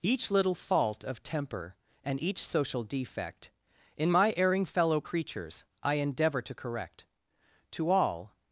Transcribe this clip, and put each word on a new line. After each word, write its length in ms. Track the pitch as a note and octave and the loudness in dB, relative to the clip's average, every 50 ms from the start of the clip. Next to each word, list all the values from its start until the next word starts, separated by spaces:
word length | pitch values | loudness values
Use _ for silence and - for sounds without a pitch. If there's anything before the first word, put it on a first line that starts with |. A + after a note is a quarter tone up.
| - | 2
Each 280 | G3 B3+ A#3+ - - | 0 0 0 0 0
little 240 | G3+ G3 F#3 F#3 F3+ | 2 2 2 2 0
fault 480 | - - - F#3+ D#3+ B2 A2 G#2+ - - | -2 -2 0 2 2 2 2 -2 -4 -8
of 180 | A#2 B2+ - | -8 -8 -8
temper 540 | _ - - D3+ C#3+ - - F#2+ E2 F2+ - _ _ _ _ _ _ | _ -4 -4 -4 -2 -2 -6 -6 -6 -8 -12 _ _ _ _ _ _
and 180 | C#3 C3+ C3+ | -4 -4 -2
each 160 | - F#3 G3 - | -2 -2 -2 -4
social 460 | - - - D#3+ C#3+ - - B2+ A2+ | -6 0 0 0 0 0 -2 -4 -4
defect 640 | G#2+ C#3+ C3+ C3 - - A2 F2+ E2 - _ - - _ _ _ _ _ _ _ _ _ - | -2 -4 -4 -4 -4 -6 -6 -6 -6 -8 _ -20 -20 _ _ _ _ _ _ _ _ _ -2
In 120 | D3+ F3 | 0 4
my 220 | F3 F3 G3+ A3 - - | 4 6 4 4 4 2
erring 260 | F#3 F#3 F#3 F#3+ F#3+ | 2 2 4 2 0
fellow 380 | - - F3+ E3+ E3 D#3 D#3 | 0 2 2 2 4 2 0
creatures, 680 | - - - E3+ D#3 - - G#2 E2+ D#2 - - - _ _ _ | 0 -2 -2 -2 -2 -4 -6 -8 -8 -8 -12 -16 -18 _ _ _
I 140 | - C3+ D3+ | -2 0 0
endeavor 480 | D3 C#3+ C#3+ C3 B2+ D#3 D#3+ C#3+ C3 - | 2 0 -2 0 2 2 2 2 0 -4
to 100 | - A#2+ | -6 -12
correct. 540 | - - B2 A#2 A2+ F2+ - _ - - _ _ _ _ _ _ _ _ _ _ _ _ _ | -8 -6 -6 -4 -4 -6 -8 _ -20 -20 _ _ _ _ _ _ _ _ _ _ _ _ _
To 180 | - - D#3+ E3 | -6 -2 0 2
all 420 | F#3 F#3+ D#3 G#2+ F2 E2 F#2+ G#2+ _ _ _ _ | 4 4 4 2 0 -4 -10 -14 _ _ _ _